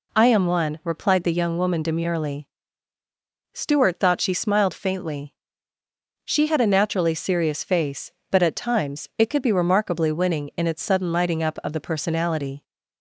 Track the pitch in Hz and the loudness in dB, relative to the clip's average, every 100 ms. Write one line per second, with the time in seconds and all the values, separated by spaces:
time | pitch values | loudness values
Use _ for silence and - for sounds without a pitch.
0 | _ 214 240 220 180 175 156 156 170 165 | _ 2 4 4 2 2 0 -2 -6 -2
1 | - 190 180 170 170 170 180 170 160 160 | 0 2 2 0 0 0 0 0 0 -2
2 | 170 170 151 143 - _ _ _ _ _ | -2 -2 -4 -6 -12 _ _ _ _ _
3 | _ _ _ _ _ - - 294 214 175 | _ _ _ _ _ -14 0 2 2 2
4 | 185 180 - 180 - 208 196 - 190 185 | 0 2 -2 -2 0 2 0 -2 -4 -4
5 | 165 143 143 _ _ _ _ _ _ _ | -4 -6 -8 _ _ _ _ _ _ _
6 | _ _ - - 302 311 220 190 208 196 | _ _ -4 0 2 2 4 4 2 0
7 | 170 160 - 175 160 147 - 180 147 139 | 0 -2 -2 0 0 -2 -2 0 0 -6
8 | - _ _ 190 170 - 240 233 143 143 | -14 _ _ 2 2 0 -2 -2 -2 -6
9 | - - 220 294 247 185 175 190 - 160 | -12 -2 0 2 2 2 2 2 0 -2
10 | 156 156 180 156 143 - 170 160 - 190 | 0 0 0 -2 -4 -2 -2 -2 0 0
11 | 180 170 175 160 160 - 151 151 - 156 | 2 0 0 0 -2 -4 -6 -6 -4 -4
12 | - 165 170 160 139 139 _ _ _ _ | -2 -2 0 -2 -4 -8 _ _ _ _